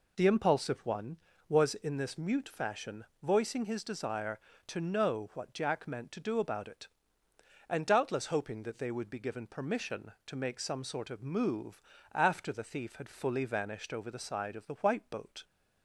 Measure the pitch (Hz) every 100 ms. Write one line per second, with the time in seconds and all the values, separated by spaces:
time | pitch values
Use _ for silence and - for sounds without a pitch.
0 | _ - 185 214 185 139 - 131 120 104
1 | 110 165 _ _ _ 151 151 - 156 143
2 | 135 - 165 269 - - 110 107 - 107
3 | - _ 143 208 226 262 208 220 - 190
4 | 123 110 107 107 - - - 175 170 202
5 | 208 110 104 - - - 151 160 - 123
6 | 120 - 214 226 208 104 104 - - _
7 | _ _ _ _ _ - - 165 156 214
8 | 277 156 - 156 - 110 113 - 123 117
9 | 110 123 117 123 110 - 139 226 - 107
10 | - - - 135 131 123 - 135 131 127
11 | 113 113 131 190 226 110 113 - - -
12 | - 147 170 165 - 117 113 147 117 -
13 | - - 139 123 127 110 101 104 - 120
14 | 107 - - 104 104 107 - 143 202 226
15 | _ - - - - _ _ _